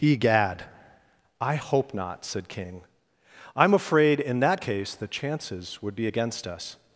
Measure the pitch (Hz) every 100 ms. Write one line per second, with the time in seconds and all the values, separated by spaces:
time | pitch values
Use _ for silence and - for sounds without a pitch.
0 | 151 131 117 110 101 - - - - _
1 | _ _ _ _ 123 151 - 139 135 104
2 | 90 85 - 101 90 - 90 90 - _
3 | _ _ _ - - - 175 196 - 156
4 | 151 143 139 123 139 185 - 101 98 -
5 | 104 - 139 151 - 92 90 - 104 101
6 | 113 117 117 - 92 87 - - _